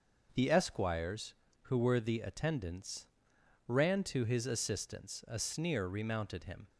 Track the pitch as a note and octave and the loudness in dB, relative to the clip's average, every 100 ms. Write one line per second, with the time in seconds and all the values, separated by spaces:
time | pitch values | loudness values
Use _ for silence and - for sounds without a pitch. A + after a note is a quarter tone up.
0 | _ _ _ - C3+ E3 - - F#2 E2+ | _ _ _ 0 6 6 4 0 0 2
1 | E2+ G#2+ - - _ _ - B2+ B2 B2 | -2 -4 -10 -16 _ _ 0 2 4 4
2 | A2 A2+ G2+ - D#3 D3+ F2+ F2+ - - | 2 -2 -4 -4 -2 -2 -4 -6 -8 -12
3 | - _ _ _ _ _ - B2 E3 G3 | -14 _ _ _ _ _ 0 2 4 2
4 | F#3 C3+ A2+ B2 B2 A#2 - G2 - F#2 | 0 0 2 0 0 -2 -2 -2 -4 -10
5 | G2 - - A2+ - - E3+ C3 F#2 G2+ | -10 -14 -8 -6 -4 -2 0 0 0 -2
6 | A2 A2 G#2 F2+ F2 F2 G#2 | -2 -2 -2 -6 -8 -12 -12